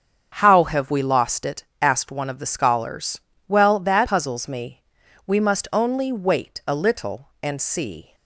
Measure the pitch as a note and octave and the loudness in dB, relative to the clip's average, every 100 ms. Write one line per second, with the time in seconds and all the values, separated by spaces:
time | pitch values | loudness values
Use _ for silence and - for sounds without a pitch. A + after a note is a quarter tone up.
0 | _ _ _ - G#3 F#3 D3+ D3+ C3+ C#3+ | _ _ _ 2 6 6 4 -2 -2 -2
1 | C3+ C3 A#2+ - C#3+ D3 _ _ D3 B2+ | 2 2 0 -4 -8 -10 _ _ 0 0
2 | - C#3 C3+ C3 C#3+ - C3 A#2+ B2+ C3 | -4 -8 -8 -6 -8 0 2 2 -2 -8
3 | - - _ _ _ G3+ G3+ G#3 F3+ F#3+ | -10 -10 _ _ _ 4 4 4 2 0
4 | A#3+ F#3+ D3 A#2+ - B2+ A#2+ B2 _ _ | 2 0 -2 -8 -8 -8 -10 -14 _ _
5 | _ _ - G3+ G#3 G3+ - G#3 A#3+ C4 | _ _ -2 0 2 0 -2 0 0 -2
6 | C4+ A#3 F#3 D3 - - - D3 G3+ A#3 | -4 -2 0 0 -2 -12 -6 0 0 -2
7 | G2+ G2 - _ C#3+ C#3+ - - A#2+ D#2+ | -6 -10 -14 _ -8 -6 -6 -4 -6 -10
8 | - _ | -18 _